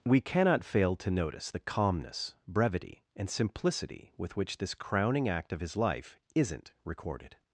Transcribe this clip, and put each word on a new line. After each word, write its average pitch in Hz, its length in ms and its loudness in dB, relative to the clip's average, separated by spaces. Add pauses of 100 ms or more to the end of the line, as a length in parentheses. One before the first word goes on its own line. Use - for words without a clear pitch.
We 127 140 6
cannot 180 440 4
fail 95 320 4
to 95 160 -4
notice 87 400 -2
the 90 100 -6
calmness, - 760 -2 (120)
brevity, 90 540 0 (140)
and 101 140 -4
simplicity - 880 -4
with 87 200 -6
which 98 220 -4
this - 160 -6
crowning 120 540 0
act 85 240 -2
of 82 80 -6
his 82 160 -6
life 92 420 -2 (160)
isn't 95 380 -2 (140)
recorded. - 500 -8 (180)